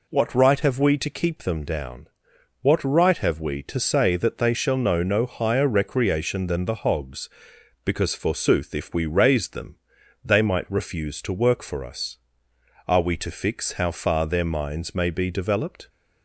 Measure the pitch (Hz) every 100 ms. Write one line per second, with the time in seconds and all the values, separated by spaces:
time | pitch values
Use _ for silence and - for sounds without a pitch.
0 | _ 139 120 120 131 143 143 127 143 143
1 | 147 - 170 160 - 80 71 78 65 62
2 | - _ _ _ _ _ 135 160 135 151
3 | 185 170 92 78 78 71 - 127 - 147
4 | 110 90 117 - 120 117 - 131 117 85
5 | 90 101 120 - 113 123 143 104 95 131
6 | 110 78 78 95 90 87 90 113 - 80
7 | 67 65 - - - - _ _ - 98
8 | 92 - 82 78 - 80 - 76 - 87
9 | 80 85 123 127 - - 101 - _ _
10 | _ _ - 107 110 90 - 98 - 87
11 | 76 - - 95 123 123 - 69 62 -
12 | - - _ _ _ _ _ _ - 90
13 | 87 85 87 - 98 - - - 90 -
14 | 92 80 80 87 85 80 71 76 80 92
15 | 87 82 92 90 92 104 160 _ - _
16 | _ _